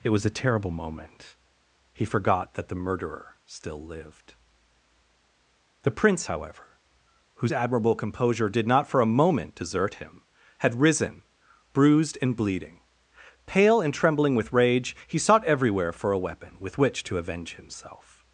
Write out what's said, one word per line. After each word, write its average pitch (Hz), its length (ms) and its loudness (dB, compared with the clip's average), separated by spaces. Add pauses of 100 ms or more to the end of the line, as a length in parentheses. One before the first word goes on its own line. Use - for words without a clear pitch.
It 123 60 0
was 107 160 2
a - 160 -2
terrible 107 300 0
moment; 82 640 -12 (580)
he - 200 -4
forgot 95 420 0
that - 140 -10
the 92 140 -8
murderer 87 520 -8 (100)
still 78 400 -14
lived. 80 480 -18 (1500)
The 139 80 0
prince, 196 340 0
however, 78 540 -10 (560)
whose 123 180 -2
admirable 120 440 0
composure 113 560 -2
did 110 160 0
not 135 200 2
for 135 140 2
a 110 120 2
moment 131 420 2
desert 90 400 -4
him, - 320 -18 (320)
had 120 200 0
risen, 135 440 2 (500)
bruised 147 480 4
and 127 160 0
bleeding. 95 440 -4 (680)
Pale 214 340 4
and 147 140 -2
trembling 147 400 2
with 110 180 -2
rage, 123 420 2 (120)
he 165 120 -4
sought 220 260 4
everywhere 107 480 0
for - 180 -2
a 95 140 0
weapon - 340 -12
with 95 180 -10
which 131 280 0
to 92 140 -4
avenge 85 360 -8
himself. - 680 -20 (100)